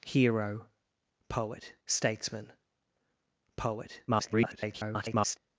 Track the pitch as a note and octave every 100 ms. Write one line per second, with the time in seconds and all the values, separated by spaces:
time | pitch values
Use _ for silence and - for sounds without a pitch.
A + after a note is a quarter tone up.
0 | - C#3 B2 A2+ G#2 G#2+ - _ _ _
1 | _ _ _ - A2 - - - - -
2 | A#2 A2 - A2 G#2+ - _ _ _ _
3 | _ _ _ _ _ - A#2+ A2 - -
4 | - A2 - A2 A#2 - G#2+ - G#2+ A2
5 | A2+ A2 G#2 - _